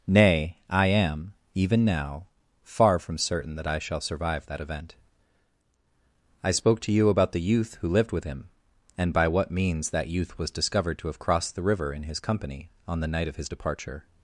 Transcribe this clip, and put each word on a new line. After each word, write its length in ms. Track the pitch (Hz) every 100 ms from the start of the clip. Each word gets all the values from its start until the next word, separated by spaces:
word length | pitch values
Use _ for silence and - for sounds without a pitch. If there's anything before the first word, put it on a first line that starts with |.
| -
Nay, 500 | 98 104 82 80 - -
I 200 | 95 95
am, 460 | 104 87 76 90 - _
even 320 | 95 92 113
now, 400 | 113 82 71 71 - _ _ _
far 340 | - - 113 87
from 220 | - 80
certain 360 | - 85 78
that 120 | 78 78
I 100 | 78
shall 240 | - 78
survive 460 | - 80 82 78 -
that 140 | 73
event. 340 | 76 76 82 - _ _ _ _ _ _ _ _ _ _ _ _ _ _
I 80 | 92
spoke 280 | 90 113 113
to 100 | -
you 180 | 104 107
about 240 | 98 92
the 80 | 87
youth 360 | 87 113 110 -
who 60 | -
lived 240 | 104 113
with 120 | 85
him, 260 | 78 67 - _ _ _ _ -
and 160 | 87
by 140 | 82 82
what 240 | 85 -
means 400 | 90 92 80 78
that 180 | 80 67
youth 300 | 87 85 -
was 100 | 82
discovered 480 | - - 104 85 78
to 80 | 82
have 120 | -
crossed 360 | - 85 -
the 60 | -
river 320 | 90 101 73
in 100 | 76
his 160 | 76 80
company 500 | - 107 69 69 76 _ -
on 120 | 85
the 80 | 80
night 200 | 80 80
of 80 |
his 140 | 73 76
departure. 580 | - 80 71 - 73 _ _